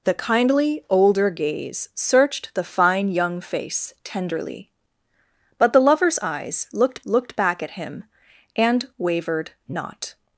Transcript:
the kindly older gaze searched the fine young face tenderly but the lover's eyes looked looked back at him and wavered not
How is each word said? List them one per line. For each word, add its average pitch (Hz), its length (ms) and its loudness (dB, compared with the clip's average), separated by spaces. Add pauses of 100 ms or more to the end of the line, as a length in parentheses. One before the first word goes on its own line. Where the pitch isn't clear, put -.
the 185 120 0
kindly 277 720 0
older 196 400 4
gaze 151 640 -6
searched - 600 0
the - 80 -2
fine 190 480 2
young 175 280 -2
face - 540 -8 (100)
tenderly 170 680 -8 (880)
but 233 140 4
the 269 60 8
lover's 302 440 4
eyes 156 500 -6
looked 202 320 0
looked 247 320 -2
back 180 260 0
at 156 160 -10
him 147 260 -10 (520)
and 240 320 2 (100)
wavered 165 540 -2 (160)
not - 480 -10 (220)